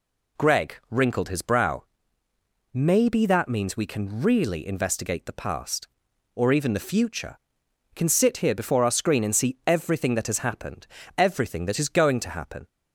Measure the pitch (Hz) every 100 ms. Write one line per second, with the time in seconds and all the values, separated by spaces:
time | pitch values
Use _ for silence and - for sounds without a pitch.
0 | _ _ _ - 147 131 78 - _ 113
1 | 131 113 87 90 - 120 95 65 _ _
2 | _ _ _ _ _ _ _ 123 151 196
3 | 233 226 220 180 139 113 98 - 104 107
4 | 98 107 175 247 135 82 95 95 95 -
5 | 90 85 - - 104 73 - - - _
6 | _ _ _ - 123 147 139 101 - 202
7 | 233 - - - _ _ _ _ _ -
8 | 165 - 254 - 160 110 - 131 120 -
9 | - 139 107 107 127 - - 170 - 165
10 | 135 113 110 107 123 - 73 - - -
11 | - - 185 185 113 82 87 104 147 170
12 | 151 127 - 82 71 - - _ _